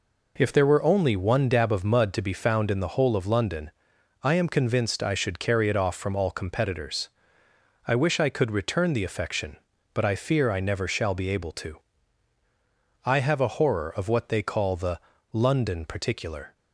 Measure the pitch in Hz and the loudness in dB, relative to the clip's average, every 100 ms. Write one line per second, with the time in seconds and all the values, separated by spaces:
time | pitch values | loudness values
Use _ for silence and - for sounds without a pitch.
0 | _ _ _ - 131 147 139 147 147 202 | _ _ _ 0 4 6 6 4 4 4
1 | 151 101 98 131 131 120 117 104 101 120 | 4 2 2 2 4 4 4 0 2 2
2 | 107 - 98 92 120 110 104 98 90 - | 2 0 -4 -2 0 2 0 -2 -2 0
3 | 131 107 92 117 110 82 78 _ _ _ | 0 0 0 0 0 -4 -10 _ _ _
4 | _ _ 131 175 170 156 120 123 113 - | _ _ 0 0 0 0 2 2 0 -2
5 | 107 95 - 85 - 117 107 104 92 - | -2 -2 -4 -4 0 2 2 2 0 -2
6 | 101 98 95 - 92 - 104 85 71 - | -4 -2 -2 -2 -6 -2 -2 -4 -8 -8
7 | - _ _ _ _ _ _ _ - 120 | -10 _ _ _ _ _ _ _ -4 0
8 | 151 - 147 - 120 104 - - 180 131 | 0 2 0 0 0 0 -2 -2 0 0
9 | 90 - 85 - 76 73 _ _ _ - | -2 -4 -6 -6 -8 -14 _ _ _ -2
10 | 104 101 - 160 127 95 95 95 92 - | 0 -2 0 0 2 0 -2 -2 -2 -2
11 | 107 92 95 101 85 - 80 78 _ _ | -2 -2 -2 -2 -4 -10 -12 -14 _ _
12 | _ _ _ _ _ _ _ _ _ _ | _ _ _ _ _ _ _ _ _ _
13 | 123 139 131 147 123 - 151 92 78 - | 0 0 2 0 0 2 0 2 -4 -6
14 | 95 117 - 110 - 110 98 92 90 85 | 0 -2 0 -2 -2 -2 0 -2 -4 -6
15 | _ _ _ 110 123 139 104 85 80 87 | _ _ _ 0 2 2 0 -4 -8 -6
16 | - 113 85 76 - _ _ | -4 -4 -8 -10 -14 _ _